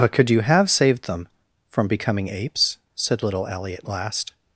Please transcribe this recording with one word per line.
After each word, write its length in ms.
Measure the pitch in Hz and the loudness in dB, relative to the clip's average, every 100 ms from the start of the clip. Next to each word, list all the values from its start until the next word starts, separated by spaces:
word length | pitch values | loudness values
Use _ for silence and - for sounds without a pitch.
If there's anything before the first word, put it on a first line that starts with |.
"But 100 | 120 | 4
could 180 | - 120 | 4 4
you 80 | 113 | 4
have 320 | 107 170 196 | 4 2 4
saved 340 | - 135 120 | 4 2 2
them 220 | - 87 87 _ _ _ _ | -4 -8 -10 _ _ _ _
from 200 | - 101 | -2 0
becoming 400 | 107 - 101 95 | 0 0 -2 -4
apes?" 520 | 98 113 - - - _ | -6 -8 -2 -2 -2 _
said 260 | - - 117 | -8 -4 -2
little 240 | 107 95 | -2 -2
Ellie, 300 | 98 92 95 | -4 -6 -8
at 120 | 90 - | -8 -8
last. 460 | 95 107 - - _ _ | -6 -6 -6 -8 _ _